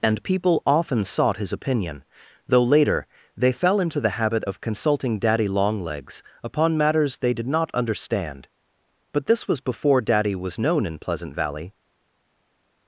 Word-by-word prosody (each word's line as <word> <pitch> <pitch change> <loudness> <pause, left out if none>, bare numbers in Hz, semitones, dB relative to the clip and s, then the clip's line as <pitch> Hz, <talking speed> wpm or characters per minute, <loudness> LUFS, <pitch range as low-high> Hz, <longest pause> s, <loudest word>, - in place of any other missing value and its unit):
And 110 -1 +1
people 180 -3 +1
often 140 -6 +2
sought 100 +1 +2
his 100 -3 -4
opinion, 90 - -3 0.4
though 125 -1 +5
later 145 +4 +3 0.3
they 125 0 +4
fell 180 +11 +2
into 165 -5 -1
the - - +1
habit 110 -1 -1
of 95 -1 -6
consulting 120 0 0
Daddy 110 0 +2
Longlegs 95 - -3 0.2
upon 160 +6 0
matters 150 -2 +2
they 125 0 +1
did 115 0 -6
not 160 +3 0
understand. 100 - -3 0.7
But 145 -1 -1
this 230 +5 +2
was 135 - 0
before 130 +2 +2
Daddy 105 -3 +1
was 90 -1 -5
known - - +1
in 80 -2 -7
Pleasant - - -6
Valley. 85 +6 -5
120 Hz, 155 wpm, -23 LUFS, 100-145 Hz, 0.7 s, though